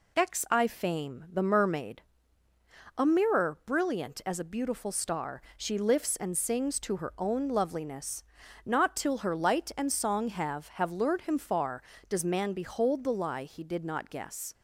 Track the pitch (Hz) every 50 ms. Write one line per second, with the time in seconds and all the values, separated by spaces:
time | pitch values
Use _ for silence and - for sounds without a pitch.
0 | _ _ _ 311 359 - - - - - 233 233 233 226 - - - 180 170 156
1 | 147 139 131 131 160 175 175 185 190 190 208 208 202 190 165 147 127 104 117 -
2 | _ _ _ _ _ _ _ _ _ _ _ _ _ _ - - - - _ -
3 | 269 302 320 359 415 453 403 226 180 160 156 - _ - 262 320 370 370 262 180
4 | 139 123 143 - - 185 180 175 170 160 190 226 254 254 226 - - 202 196 -
5 | - - 170 156 131 135 131 131 - - - - - - 214 202 208 214 247 302
6 | - - - - - 180 180 - - - 233 247 269 277 277 - - - 202 165
7 | 160 - - - 185 196 233 262 285 277 247 214 190 165 170 165 156 151 139 135
8 | - - - - _ _ _ - - - - - - - 226 262 349 - - -
9 | - 294 269 226 - 190 165 160 160 180 233 330 - - - - 277 277 - -
10 | - 214 202 208 226 233 196 180 160 151 143 147 156 - - - 180 170 175 185
11 | 220 285 349 359 - - 311 277 - - 190 170 147 131 127 127 - - - -
12 | - - 202 180 165 175 180 185 202 202 190 185 175 - - - 226 254 285 277
13 | 247 269 240 196 180 160 131 131 135 151 - - 165 160 175 170 165 165 160 147
14 | - - - 135 - - - - - - - _